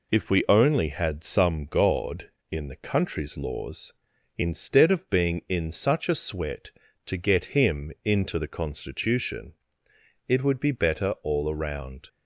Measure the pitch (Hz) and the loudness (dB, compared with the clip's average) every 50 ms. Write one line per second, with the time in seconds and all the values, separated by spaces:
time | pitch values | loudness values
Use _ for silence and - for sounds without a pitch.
0 | _ _ - 107 - - 98 98 - - 101 107 123 147 156 123 82 73 69 - | _ _ -2 -2 2 2 2 2 4 6 6 6 6 6 4 2 0 0 0 0
1 | 87 80 76 76 - - - 104 92 87 82 78 73 73 - - 101 98 76 64 | 0 0 0 -2 -6 0 2 4 4 4 2 -2 -6 -2 2 4 4 4 4 0
2 | 50 60 71 - - - _ _ _ _ - 80 73 69 65 _ - - - 147 | -2 -4 -8 -8 -10 -16 _ _ _ _ -6 -6 -6 -6 -10 _ -10 -2 -2 -2
3 | 175 - - - 73 69 - - 69 65 62 55 52 64 78 - - - _ _ | -2 0 -4 -6 -6 -6 -6 -6 -6 -4 -4 -6 -6 -8 -8 -10 -12 -12 _ _
4 | _ _ _ _ _ _ _ - 85 85 82 - - - - 135 151 170 190 170 | _ _ _ _ _ _ _ -2 -2 -2 0 -2 -4 4 6 6 6 6 4 -2
5 | - _ - 90 87 87 85 85 _ - 92 87 82 80 - - - 135 151 - | 0 _ 2 2 2 2 0 -2 _ -2 -2 -2 -2 -2 -4 -2 0 0 0 0
6 | - - 165 - - - - 90 80 73 64 - _ - _ _ _ _ _ _ | 0 -2 0 0 -2 -2 -2 -4 -4 -4 -6 -8 _ -20 _ _ _ _ _ _
7 | _ - 98 90 90 101 98 90 - - - 147 135 98 76 71 73 78 - _ | _ -6 -6 -2 2 2 2 2 0 0 0 2 2 2 2 -2 -6 -10 -12 _
8 | _ 107 104 101 92 - - 90 76 - - - 82 76 69 - - - 67 - | _ 0 2 2 2 0 -2 -4 -4 -4 -4 -6 -6 -4 -6 -8 -10 -10 -8 -4
9 | - 107 120 113 - - - 55 55 76 - _ _ _ _ _ _ _ _ _ | -2 0 0 0 -2 -6 -8 -10 -12 -14 -20 _ _ _ _ _ _ _ _ _
10 | _ _ _ _ _ - 123 127 131 139 135 131 - 147 131 _ - 80 78 - | _ _ _ _ _ -2 0 2 2 0 0 0 -2 -2 0 _ 0 0 0 0
11 | 101 95 - _ - 76 76 73 73 76 78 76 78 76 73 71 67 67 65 65 | -2 -2 -2 _ -2 -2 -2 0 0 -2 -2 -2 -4 -4 -4 -6 -8 -10 -12 -14
12 | - - _ _ _ | -18 -20 _ _ _